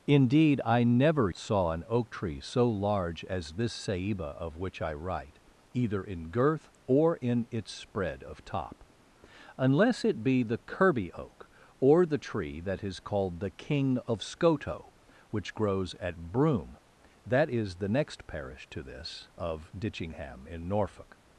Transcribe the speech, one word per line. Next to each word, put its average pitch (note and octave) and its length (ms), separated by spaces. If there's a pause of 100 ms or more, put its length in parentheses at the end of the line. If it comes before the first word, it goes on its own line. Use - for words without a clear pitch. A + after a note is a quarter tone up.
Indeed C#3+ 580
I A#2 180
never B2 520
saw F#2 380
an E2 160
oak A#2 200
tree D#2 300
so A#2+ 300
large G2 560
as E2+ 300
this A2 200
ceiba F#2 640
of E2 200
which F2+ 240
I D#2+ 120
write, D#2 480 (320)
either G#2 320
in E2+ 260
girth C#3 400 (160)
or D#3 300
in A#2+ 340
its A2+ 220
spread D#2 500
of - 220
top, - 400 (720)
unless C#3+ 480
it D#3+ 180
be B2+ 220
the A2 140
Kirby B2+ 540
oak - 380 (300)
or D#3 260
the D3+ 120
tree D#2+ 420
that F#2 240
is F#2+ 160
called F#2+ 400
the F#2+ 100
"King C3+ 560
of A2 140
Scoto" - 720 (380)
which - 240
grows G2 400
at E2+ 360
Broome, A#2+ 460 (500)
that C#3 240
is G#2+ 260
the G2 120
next C3+ 400
parish C2+ 420
to - 100
this C2 560
of E2 400
Ditchingham D#2+ 680
in E2+ 220
Norfolk. G2+ 500 (200)